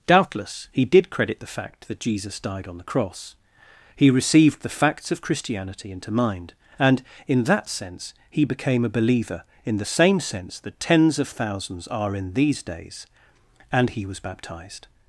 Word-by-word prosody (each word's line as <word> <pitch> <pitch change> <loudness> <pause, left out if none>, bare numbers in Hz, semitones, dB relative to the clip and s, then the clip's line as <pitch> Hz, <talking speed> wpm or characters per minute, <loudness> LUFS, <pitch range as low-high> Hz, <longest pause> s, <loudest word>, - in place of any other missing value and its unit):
Doubtless, 175 - +3
he 130 - +2
did 185 +4 +6
credit - - -2
the - - -15
fact - - -11
that - - -9
Jesus 105 -4 -5
died 95 0 -8
on 90 -1 -13
the 85 - -17
cross. - - -5 0.6
He 140 -1 +7
received 145 +3 +5
the - - -7
facts 150 +4 0
of 170 - -3
Christianity 105 - -6
into 95 +4 -12
mind, 105 -7 -2 0.2
and, 135 -2 +4 0.3
in 125 -4 +2
that 105 - +2
sense, 90 -2 -8 0.2
he 150 -2 +2
became 130 -2 -1
a - - -2
believer 115 0 0 0.2
in 105 - -1
the 100 - -6
same 185 - +4
sense 100 - -8
that 105 - -14
tens 160 -3 +4
of 140 - -1
thousands 95 -6 -7
are 105 -3 -4
in 95 -2 -7
these 140 +4 +1
days - - -13 0.6
and 125 -2 +2
he 105 - -7
was 95 0 -10
baptized. - - -13
120 Hz, 175 wpm, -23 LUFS, 100-145 Hz, 0.6 s, He